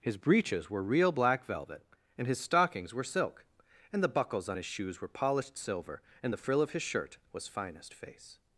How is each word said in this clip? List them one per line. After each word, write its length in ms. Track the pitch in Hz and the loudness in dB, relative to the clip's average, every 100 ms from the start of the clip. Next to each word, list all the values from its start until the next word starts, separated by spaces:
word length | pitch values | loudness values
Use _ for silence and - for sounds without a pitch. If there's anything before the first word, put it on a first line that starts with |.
His 160 | 120 98 | -2 0
breeches 500 | 143 220 - 90 78 | 6 6 6 -4 -2
were 140 | 101 | -4
real 300 | 95 143 185 | 0 4 4
black 340 | 143 123 127 | 4 4 2
velvet 400 | - 87 71 73 _ _ _ - | -2 -6 -6 -14 _ _ _ -6
and 100 | 123 | -2
his 120 | 127 | -2
stockings 540 | - 170 180 98 90 | 2 4 4 0 -6
were 100 | 120 | -6
silk, 420 | 131 185 127 - _ _ _ - - | -2 0 0 -4 _ _ _ -20 -6
and 100 | 202 | 0
the 120 | 175 | 2
buckles 340 | 143 127 107 90 | 2 0 -2 -2
on 80 | |
his 120 | 95 90 | -4 -6
shoes 340 | - 95 87 | -4 -6 -6
were 80 | 95 | -10
polished 500 | - 135 139 127 - | -2 0 0 -2 -10
silver 420 | - 92 76 73 _ - | -6 -6 -6 -12 _ -8
and 100 | 127 | -4
the 60 | - | -4
frill 240 | - 139 | 0 2
of 100 | 151 | 2
his 120 | 165 | -2
shirt 340 | - 107 71 - _ | -2 -4 -4 -14 _
was 160 | 90 - | -12 -8
finest 460 | - 95 80 - | -6 -6 -10 -18
face. 460 | - - - - - _ | -16 -16 -16 -20 -20 _